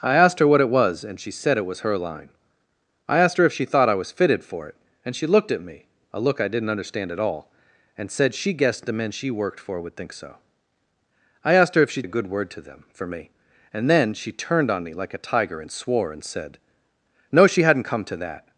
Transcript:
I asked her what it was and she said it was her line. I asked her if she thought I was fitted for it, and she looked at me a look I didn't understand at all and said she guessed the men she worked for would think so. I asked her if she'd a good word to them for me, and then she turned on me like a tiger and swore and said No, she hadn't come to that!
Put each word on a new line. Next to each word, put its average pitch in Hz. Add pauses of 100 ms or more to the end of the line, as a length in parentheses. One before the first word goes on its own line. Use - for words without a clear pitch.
I 131
asked 175
her 151
what 147
it 131
was 110
and 101
she -
said 135
it 101
was 90
her 107
line. 80 (760)
I 147
asked 175
her 180
if 156
she 135
thought 127
I 104
was 92
fitted 160
for 80
it, 78 (300)
and 127
she 156
looked 214
at 90
me 80 (280)
a 95
look 135
I 101
didn't 110
understand 101
at 87
all 87 (480)
and 104
said 135
she -
guessed 135
the 117
men 110
she 135
worked 104
for 92
would 85
think 87
so. - (1080)
I 151
asked 180
her 156
if 135
she'd 127
a 117
good 110
word 98
to -
them 69
for 92
me, 85 (420)
and 110
then 139
she -
turned 156
on 92
me 82
like 90
a -
tiger 87
and 78
swore 113
and 76
said 76 (720)
No, 180
she 175
hadn't 147
come 107
to 92
that! 82 (120)